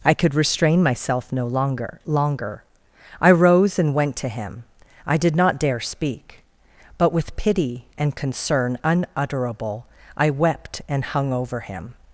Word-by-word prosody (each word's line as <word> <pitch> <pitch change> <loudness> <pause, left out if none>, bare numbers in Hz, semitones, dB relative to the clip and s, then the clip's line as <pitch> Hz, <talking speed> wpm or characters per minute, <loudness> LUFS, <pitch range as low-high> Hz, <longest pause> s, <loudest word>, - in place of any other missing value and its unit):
I 155 - +6
could 165 -1 +1
restrain 155 +3 +3
myself 125 -5 0
no 130 -1 -2
longer 130 -1 -3
longer; 145 -2 -2 0.6
I 175 - +8
rose 180 +2 +6
and 155 -6 +2
went 145 -2 0
to 130 - -4
him; 110 -1 -10 0.4
I 145 - +2
did 170 -1 +1
not 180 -4 +3
dare 135 -5 0
speak; 135 +2 -7 0.5
but, 170 -1 +3
with 165 -2 -3
pity 145 - -1
and 150 -2 -1
concern 130 -2 -2
unutterable, 125 -9 -2 0.3
I 150 +1 +3
wept 155 0 -1
and 140 -2 -2
hung 140 -2 -2
over 125 -1 -4
him. 110 +4 -12
140 Hz, 150 wpm, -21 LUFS, 125-160 Hz, 0.6 s, I